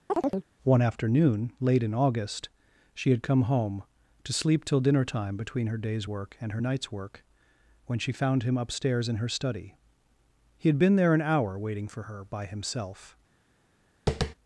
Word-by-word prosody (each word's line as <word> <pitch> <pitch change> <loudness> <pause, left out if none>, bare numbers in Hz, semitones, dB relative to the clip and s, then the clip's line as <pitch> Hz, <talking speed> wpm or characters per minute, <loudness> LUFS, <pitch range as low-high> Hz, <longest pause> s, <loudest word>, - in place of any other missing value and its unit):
One 130 -2 +6
afternoon, 120 0 +3
late 130 -1 +4
in 110 -1 -2
August, 120 -5 0 0.4
she 135 - +1
had 120 -2 +2
come 130 -2 +4
home, 105 -8 -1 0.4
to - - -4
sleep 155 -1 +2
till 140 -4 +2
dinner 140 -1 +4
time 100 -6 -4
between 115 +1 -4
her 115 +1 -4
day's 110 -1 -4
work 100 -1 -9
and 110 -2 -7
her 115 +2 -4
night's 125 0 -3
work, 100 -1 -12 0.6
when 120 - -2
she 130 +3 -2
found 130 0 +1
him 125 +2 +1
upstairs 120 0 -1
in 115 - -1
her 120 +3 -3
study. 110 -5 -4 0.8
He - - +2
had 145 -3 +3
been 190 +2 +7
there 175 -4 +6
an 155 - +5
hour 145 -12 +1
waiting 105 0 -6
for 110 - -11
her 105 -1 -13
by 100 +1 -9
himself. 100 0 -8
120 Hz, 170 wpm, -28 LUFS, 105-130 Hz, 0.8 s, been